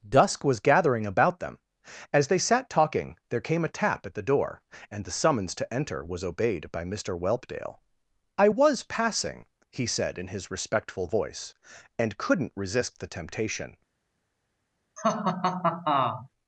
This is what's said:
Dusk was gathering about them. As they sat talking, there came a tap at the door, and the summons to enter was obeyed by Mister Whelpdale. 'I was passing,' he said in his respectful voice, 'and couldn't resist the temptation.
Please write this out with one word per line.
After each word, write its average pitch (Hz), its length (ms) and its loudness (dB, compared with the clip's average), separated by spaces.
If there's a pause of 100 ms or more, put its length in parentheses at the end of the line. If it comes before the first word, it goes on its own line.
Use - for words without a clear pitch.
Dusk 135 340 6
was 131 160 2
gathering 139 460 4
about 127 360 2
them. - 180 -8 (520)
As 147 160 4
they 185 120 4
sat 247 320 2
talking, 95 480 0 (100)
there 117 160 -2
came 165 180 0
a 151 60 -2
tap - 380 -2
at - 80 -12
the 104 80 -6
door, 120 400 0 (260)
and 104 160 -8
the - 60 -10
summons 120 420 2
to - 200 -6
enter 113 300 -4
was 87 200 -6
obeyed 90 480 -2
by 85 120 -6
Mister 98 300 -6
Whelpdale. - 720 -4 (520)
'I 202 140 6
was 254 360 4
passing,' 76 600 -4 (260)
he 123 160 -4
said 82 320 -2
in 92 100 -8
his 95 220 -10
respectful 95 560 -4
voice, - 480 -4 (440)
'and 113 180 0
couldn't 196 400 -2
resist 101 440 -4
the 95 80 -10
temptation. 87 680 -6 (2750)